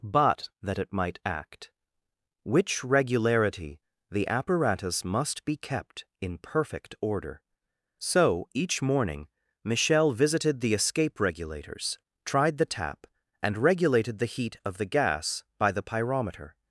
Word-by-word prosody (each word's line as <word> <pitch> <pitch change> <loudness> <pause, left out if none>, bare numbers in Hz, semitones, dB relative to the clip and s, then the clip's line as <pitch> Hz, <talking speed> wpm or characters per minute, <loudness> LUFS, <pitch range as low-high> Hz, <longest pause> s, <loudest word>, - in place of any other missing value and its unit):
But 115 +8 +3
that 100 0 -4
it 95 - -5
might 90 -3 -3
act - - -7 0.7
which 180 -2 +2
regularity, 115 - +2 0.3
the 100 +1 -1
apparatus 115 - 0
must 145 +11 -2
be 150 - -1
kept 145 - -8
in 90 -3 -7
perfect 155 -2 -4
order; 105 -3 -4 0.6
so 85 - +3
each 180 -5 0
morning 120 - 0 0.4
Michel 155 +8 +4
visited 150 +2 +2
the 120 -3 +1
escape 155 +9 +2
regulators, 85 -6 -3 0.3
tried 145 +2 +3
the 160 - +4
tap, - - -6 0.4
and 105 0 0
regulated 125 - +4
the 120 - 0
heat 115 +1 -5
of 100 -2 -5
the 105 - -2
gas 95 - +1 0.2
by - - +4
the - - -4
pyrometer. 120 +4 -3
115 Hz, 130 wpm, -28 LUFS, 100-145 Hz, 0.7 s, Michel